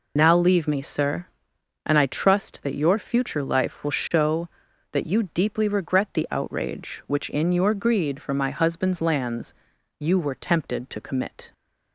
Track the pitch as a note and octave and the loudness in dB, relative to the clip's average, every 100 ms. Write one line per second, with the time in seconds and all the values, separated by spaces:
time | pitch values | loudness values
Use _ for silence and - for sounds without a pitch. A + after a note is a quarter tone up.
0 | _ D3 D#3+ F3 F3 F3+ D3+ C#3+ C#3 - | _ 2 4 6 4 2 2 -4 -4 -2
1 | C#3+ E3 - _ _ _ _ _ - D3+ | -2 -2 -8 _ _ _ _ _ 2 2
2 | C#3 - G3 G3 - - C#3 C#3 D#3 G#3 | 2 2 2 2 -2 -10 -8 0 0 0
3 | - A#3+ B3 D3 C3+ C3 - - D3 - | 0 -2 -2 -4 0 0 -2 -4 -4 -4
4 | - E3 D3+ D#3+ E3+ _ _ _ _ C#3+ | 0 0 2 0 -6 _ _ _ _ -4
5 | - G#3 G3 - G#3 - G#3 G3+ E3 F#3 | 0 -2 0 0 0 0 0 -2 0 0
6 | G#3+ - - - C#3 - - - - - | 0 -4 -2 -4 -4 -4 -4 -6 -12 -16
7 | - C#3+ - C#3+ E3+ F3 F#3+ G#3 A#3 A3+ | -4 -4 -2 0 2 2 0 0 0 2
8 | D3+ C#3 - C#3 C3+ C#3 E3 E3 F#3+ F3+ | 0 -4 -4 -2 -2 0 0 0 -2 0
9 | E3 D3 B2 A#2 - _ _ _ _ _ | 0 0 0 -4 -8 _ _ _ _ _
10 | D3 F#3 D3 C3 - E3+ - A#2+ B2+ G#2+ | 0 0 0 -6 0 0 0 -6 -6 -12
11 | - C3 A#2+ - - _ _ _ _ | -4 -4 -4 -10 -20 _ _ _ _